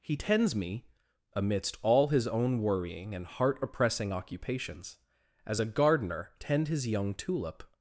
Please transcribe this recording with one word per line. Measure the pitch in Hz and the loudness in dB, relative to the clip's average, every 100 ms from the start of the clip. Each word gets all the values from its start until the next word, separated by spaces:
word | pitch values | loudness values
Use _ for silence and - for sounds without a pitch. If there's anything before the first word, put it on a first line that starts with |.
He | - 147 | -4 -4
tends | - 214 226 110 | 2 2 4 0
me, | 87 110 - _ _ _ _ | -4 -6 -10 _ _ _ _
amidst | 101 101 101 - - | -2 2 0 -2 -2
all | 107 127 143 | 4 4 6
his | 147 113 | 2 2
own | 113 123 123 | 0 0 2
worrying | 104 95 87 85 101 | 2 0 -2 -8 -8
and | 95 87 | -8 -10
heart | - 131 139 | 0 0 0
oppressing | 131 - 120 - 104 | -6 2 0 2 -2
occupations, | 92 - - - 127 - 82 - - _ _ _ _ - | -4 -6 -8 -6 -6 -6 -10 -14 -18 _ _ _ _ -4
as | 107 | -2
a | 113 | 0
gardener | 110 147 156 98 82 - _ | 4 4 4 0 -6 -8 _
tend | - 147 156 | 0 0 2
his | 156 123 | -2 0
young | 104 98 | 0 0
tulip.... | 98 - 180 82 - - _ | -4 -4 -4 -4 -10 -20 _